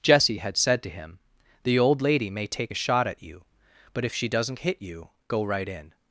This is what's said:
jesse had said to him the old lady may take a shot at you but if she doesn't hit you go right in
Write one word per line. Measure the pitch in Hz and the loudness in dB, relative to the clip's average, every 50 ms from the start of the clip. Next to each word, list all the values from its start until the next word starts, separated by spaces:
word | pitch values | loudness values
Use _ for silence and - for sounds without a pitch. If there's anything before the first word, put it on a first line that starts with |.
| - | 8
jesse | - 147 147 - - 113 | 8 6 6 6 2 -2
had | 90 85 101 98 | -4 -6 -4 -2
said | - - 131 123 123 | 0 2 2 2 0
to | - 95 | -2 -10
him | 78 85 80 80 87 _ _ _ _ _ _ _ _ _ _ | -12 -12 -14 -16 -18 _ _ _ _ _ _ _ _ _ _
the | 127 123 | 2 4
old | 123 123 135 147 135 | 6 6 6 4 4
lady | 135 143 151 143 113 98 | 4 2 2 2 0 -4
may | 98 107 104 | -6 -8 -6
take | - - - 120 - | -6 -6 -6 -6 -6
a | 101 - | -6 -6
shot | - - 123 123 123 107 | -2 2 2 2 2 0
at | - _ | -4 _
you | - 80 76 - - _ _ _ _ _ _ - - - | -14 -18 -18 -18 -20 _ _ _ _ _ _ -20 -20 -8
but | _ 123 120 | _ -4 -4
if | 117 - | -4 -2
she | - 123 117 | -4 -2 0
doesn't | 113 113 117 120 127 - | 0 0 0 -2 -6 -4
hit | - 175 190 _ | -4 -4 -4 _
you | 101 90 85 82 82 - _ _ _ | -10 -12 -12 -12 -14 -18 _ _ _
go | _ 117 110 107 | _ -2 -2 0
right | 101 101 98 95 | -2 -2 -4 -4
in | 98 95 82 76 78 _ _ _ _ | -6 -10 -12 -14 -18 _ _ _ _